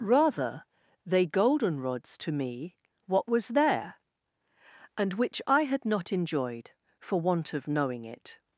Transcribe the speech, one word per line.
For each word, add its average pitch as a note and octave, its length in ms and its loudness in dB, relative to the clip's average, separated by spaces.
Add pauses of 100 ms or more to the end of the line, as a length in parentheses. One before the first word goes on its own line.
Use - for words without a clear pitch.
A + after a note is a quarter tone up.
Rather G#3 640 2 (400)
they F#3 220 2
goldenrods E3 880 0
to - 140 -6
me C3+ 480 -6 (260)
what F#3+ 200 0
was A#3 220 0
there, A#3 480 0 (1000)
and G3 180 -2
which A#3 300 -2
I D4 200 4
had C4+ 200 -2
not G#3+ 280 0
enjoyed C3+ 580 -2 (300)
for F3+ 200 -2
want E3+ 320 0
of C#3+ 140 -6
knowing C3+ 380 0
it. - 340 -14 (180)